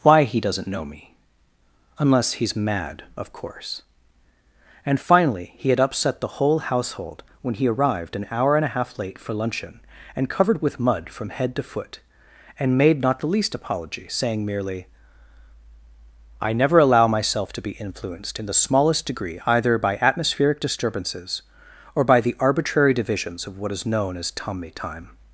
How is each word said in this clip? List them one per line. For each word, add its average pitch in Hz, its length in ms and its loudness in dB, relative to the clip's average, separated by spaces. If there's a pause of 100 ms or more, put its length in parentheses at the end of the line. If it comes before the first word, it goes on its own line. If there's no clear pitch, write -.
"Why 151 200 8
he 117 180 0
doesn't 98 260 -4
know 85 160 -6
me. 73 320 -16 (840)
Unless 135 340 4
he's - 220 -2
mad, 101 480 -4 (120)
of - 160 -10
course." - 520 -12 (1000)
And 139 160 2
finally 143 580 2
he - 120 -2
had 127 100 4
upset 131 420 0
the 110 60 -2 (100)
whole 147 220 2
household 98 600 -4 (200)
when 123 120 -4
he 123 140 0
arrived 110 480 -2
an 101 140 -6
hour 131 260 2
and 156 80 2
a 139 60 -2
half - 280 -4
late 95 200 -8
for - 160 -8
luncheon 107 480 -6 (340)
and 135 140 -2
covered 190 320 2
with 147 180 -2
mud 110 300 0
from 104 200 -10
head 127 260 -4
to 143 60 -2
foot, - 380 -10 (580)
and 131 200 2
made 151 220 6
not 127 200 2
the 151 60 -2
least 196 280 -2
apology, 85 540 -6
saying 110 380 -2
merely: 95 400 -4 (1500)
"I 110 140 0
never 139 240 4
allow 127 280 8
myself 107 480 -2
to 104 80 -8
be 104 100 -6
influenced 98 680 -10
in 107 60 -8
the 101 80 -6
smallest 147 500 2
degree 90 420 -8
either 117 320 4
by 104 200 0
atmospheric 143 640 0
disturbances 98 840 -6 (520)
or 143 100 2
by 123 180 6
the 120 180 0
arbitrary 139 540 2
divisions 101 520 -4
of 95 120 -12
what 101 140 -4
is 95 120 -6
known 104 320 -2
as 87 160 -8
tommy 90 380 -8
Time. 82 400 -12 (240)